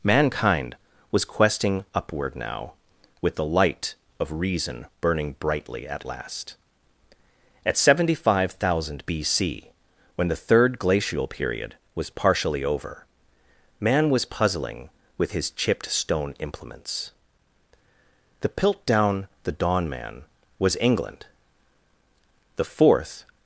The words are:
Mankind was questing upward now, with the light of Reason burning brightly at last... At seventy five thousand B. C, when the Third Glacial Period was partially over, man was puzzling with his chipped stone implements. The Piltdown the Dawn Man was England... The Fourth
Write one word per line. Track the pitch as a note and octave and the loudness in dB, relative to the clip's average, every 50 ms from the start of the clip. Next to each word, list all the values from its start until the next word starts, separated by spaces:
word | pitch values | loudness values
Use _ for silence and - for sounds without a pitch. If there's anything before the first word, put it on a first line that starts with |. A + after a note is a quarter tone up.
| - | 4
Mankind | G2+ G#2 C3+ D3+ C3 - - - G#2 F2+ D2+ C2 A#1+ - _ _ _ _ _ _ _ | 4 4 4 4 2 0 0 2 2 2 2 -2 -8 -12 _ _ _ _ _ _ _
was | - G2 - | 0 0 0
questing | - - - G#2+ G#2+ - - - G2+ G2 F#2 - _ - | -2 2 4 4 4 4 0 0 0 0 0 -4 _ -6
upward | G2 - - E2+ D2 C#2 C2 C2 | -6 -4 -4 -6 -6 -6 -6 -6
now, | C2 A1+ A1 A1+ G#1+ A1 - - _ _ _ _ _ _ _ _ _ | -8 -8 -8 -8 -8 -10 -12 -14 _ _ _ _ _ _ _ _ _
with | - E2+ - | -2 -2 0
the | - D#2 | 0 -2
light | D2+ E2 F#2 G2 E2+ - _ - - - _ _ _ _ _ | 0 4 4 4 4 2 _ -10 -12 -12 _ _ _ _ _
of | E2 D2+ | -6 -4
Reason | D#2 D#2+ F2+ F#2+ F#2 E2 - - B1 A#1+ C2+ - _ _ | -4 -4 -2 -2 -2 -4 -4 -6 -8 -12 -14 -18 _ _
burning | - E2+ E2+ D#2+ D2 D2 C#2 _ | 0 0 0 0 -2 -4 -6 _
brightly | - D2+ D2+ D2+ - - A#1+ A#1 A#1 | -2 -2 -2 -2 -4 -8 -12 -10 -8
at | C#2 C#2+ C#2+ - | -8 -10 -8 -8
last... | C2 B1+ B1 - - - - - - - _ _ _ _ _ _ _ _ _ _ _ - _ _ _ _ _ _ _ _ _ _ | -10 -10 -10 -12 -12 -12 -14 -14 -14 -18 _ _ _ _ _ _ _ _ _ _ _ -20 _ _ _ _ _ _ _ _ _ _
At | - - | -2 0
seventy | - - D3 C#3+ D#3+ E3+ D#3+ D#3+ - - | 4 6 6 6 6 4 0 0 2 2
five | A2 G2+ F#2+ F#2 F#2 - | 2 4 4 2 0 -2
thousand | _ - F#2 F2 D#2+ D#2 D2+ D2 C#2 - | _ 0 0 0 0 -2 -4 -10 -10 -6
B. | - E2+ D#2 | -6 -6 -4
C, | D2+ - - - G2 E2 B1 - - - _ _ _ _ _ _ _ _ _ | -2 -2 -2 0 -2 -2 -4 -8 -14 -20 _ _ _ _ _ _ _ _ _
when | - F2+ F2 | -2 -2 -2
the | D#2+ | -2
Third | - - - A2+ A2+ B2 B2+ B2+ - | -4 2 4 6 6 6 4 0 -2
Glacial | - F2+ F#2+ G2+ - - - C#2+ C2+ | 2 2 2 2 2 -2 -2 -4 -4
Period | C2 - - - B1 A#1 A1 A1 A1 - _ _ _ _ | -4 -4 -4 -4 -4 -4 -6 -8 -12 -14 _ _ _ _
was | - D2+ - | -6 -6 -6
partially | _ - - G2 F2+ - - E2 D2 C#2 C2+ | _ 2 2 2 4 4 0 -2 -2 -2 -2
over, | C#2+ D2 C#2 - - - - - _ _ _ _ _ _ _ _ _ _ _ _ _ _ _ | -2 -2 -4 -6 -10 -14 -14 -20 _ _ _ _ _ _ _ _ _ _ _ _ _ _ _
man | G#2 A2 B2+ D3 D#3 D#3 | 0 2 2 4 4 4
was | C3+ A#2+ - | 2 0 0
puzzling | _ - - A2 G2+ - D#2+ C2 A1+ A1 A#1+ C2 - _ _ _ _ _ - | _ -2 0 0 0 0 -2 -6 -8 -10 -14 -16 -18 _ _ _ _ _ -2
with | F2 - - | -2 0 0
his | E2+ D#2 - | -4 -4 -4
chipped | _ - - - G2 - - - | _ -4 0 0 0 -2 -2 -6
stone | - - - - E2+ D#2 D2 C#2+ C#2+ - | -6 -6 -2 -2 -2 -2 -2 -6 -6 -8
implements. | D#2 D2 - - C#2 A#1+ A#1 - - - - - - - _ _ _ _ _ _ _ _ _ _ _ _ _ _ _ _ _ _ _ _ _ _ _ _ _ _ | -10 -10 -10 -12 -14 -16 -16 -16 -14 -10 -10 -10 -10 -12 _ _ _ _ _ _ _ _ _ _ _ _ _ _ _ _ _ _ _ _ _ _ _ _ _ _
The | - - | -4 -4
Piltdown | _ - - G3+ G3 - _ - - G#2+ G#2+ G2+ G2 G2 G2 - _ _ _ | _ 0 0 0 0 -2 _ 2 4 4 4 2 0 -2 -6 -10 _ _ _
the | F#2 | -6
Dawn | D#2+ - F#2 F2 F2 F2+ F2 | -4 -2 0 0 2 0 0
Man | D#2 C2+ B1 A#1 G#1+ A1 B1 C2+ _ _ _ _ _ _ _ | -2 -6 -8 -10 -12 -14 -14 -20 _ _ _ _ _ _ _
was | F#2 F#2+ - - | 0 0 2 2
England... | A2 B2 B2 F2+ B1 G1+ - - - - _ _ _ _ _ _ _ _ _ _ _ _ _ _ _ _ _ _ _ _ _ _ _ _ _ | 2 2 2 2 0 -6 -10 -16 -20 -20 _ _ _ _ _ _ _ _ _ _ _ _ _ _ _ _ _ _ _ _ _ _ _ _ _
The | - - | -4 -4
Fourth | - - - D#3 D3 F2+ B1 - - - - - _ _ _ _ | -4 2 4 6 6 6 4 2 -6 -14 -18 -20 _ _ _ _